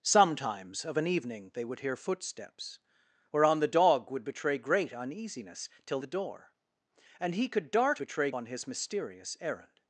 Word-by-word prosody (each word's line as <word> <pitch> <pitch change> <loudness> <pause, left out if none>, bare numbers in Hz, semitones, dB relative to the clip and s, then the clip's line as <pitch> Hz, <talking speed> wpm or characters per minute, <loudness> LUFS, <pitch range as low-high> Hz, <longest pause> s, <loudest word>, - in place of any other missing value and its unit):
Sometimes 110 - +5
of 155 -1 -6
an 155 - +3
evening 120 - -2
they - - -4
would 125 +2 -8
hear 135 -2 -1
footsteps, 185 +4 -7 0.5
whereon 155 +1 +6
the 150 - +4
dog 165 -7 +6
would 135 0 -5
betray 140 0 -1
great 195 +7 +2
uneasiness 125 - -8 0.2
till 135 - -2
the 140 - -9
door, 190 +7 -6 0.7
and 175 0 -2
he 245 +7 0
could 210 -3 -2
dart 260 +6 +4
betray 145 -2 -1
on 120 -2 -5
his 125 - -7
mysterious 95 - -5
errand. - - -7
150 Hz, 165 wpm, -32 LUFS, 125-185 Hz, 0.7 s, whereon